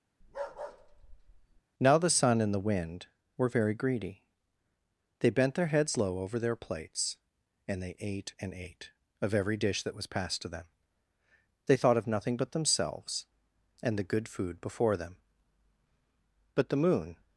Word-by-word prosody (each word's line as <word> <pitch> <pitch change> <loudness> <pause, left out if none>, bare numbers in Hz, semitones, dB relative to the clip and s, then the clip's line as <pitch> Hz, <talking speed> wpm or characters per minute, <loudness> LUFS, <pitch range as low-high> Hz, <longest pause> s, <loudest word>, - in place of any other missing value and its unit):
Now 135 +4 +8
the 175 +1 +2
Sun 120 -7 +6
and 105 -2 +1
the - - 0
Wind 90 -4 -3 0.3
were 125 -1 +2
very 110 -4 +1
greedy. 110 -6 -3 1.0
They 120 - +5
bent 130 +2 +3
their 180 +3 +1
heads 150 -1 +2
low 95 -2 0
over 95 +6 -4
their 115 0 0
plates - - -4 0.5
and 95 -2 -4
they 90 -2 -10
ate 100 -2 -7
and 95 -3 -8
ate 90 -1 -14 0.3
of 110 -1 -1
every 105 +1 +1
dish 105 -2 0
that - - -6
was - - -7
passed - - -3
to - - -8
them. 85 0 -11 1.0
They 140 - +7
thought 120 -2 +5
of 115 - -1
nothing 115 +2 -1
but 130 +1 -2
themselves 160 -3 +1 0.6
and 115 -4 0
the 100 - -1
good 110 +4 -2
food 90 -5 -7
before 110 -4 +1
them. 85 +2 -11 1.4
But - - +2
the 145 - 0
Moon 140 - +2
110 Hz, 155 wpm, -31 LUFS, 95-125 Hz, 1.4 s, Now